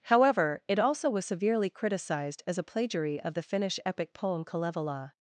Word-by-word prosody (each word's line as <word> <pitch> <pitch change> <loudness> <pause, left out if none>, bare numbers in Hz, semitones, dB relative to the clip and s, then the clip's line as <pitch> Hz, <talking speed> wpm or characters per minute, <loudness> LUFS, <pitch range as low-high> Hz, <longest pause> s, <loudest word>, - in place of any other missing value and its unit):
However, 235 - +6
it 200 +1 +2
also 290 +6 +3
was 195 -7 -1
severely 205 +2 +1
criticized 165 -8 -3
as 180 - -2
a 180 - -1
plagiary 165 -9 -2
of 165 -1 -5
the 170 - -2
Finnish 195 +2 -1
epic 175 -3 -3
poem 180 -5 -3
Kalevala. 160 -6 -4
180 Hz, 170 wpm, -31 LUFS, 160-210 Hz, -, However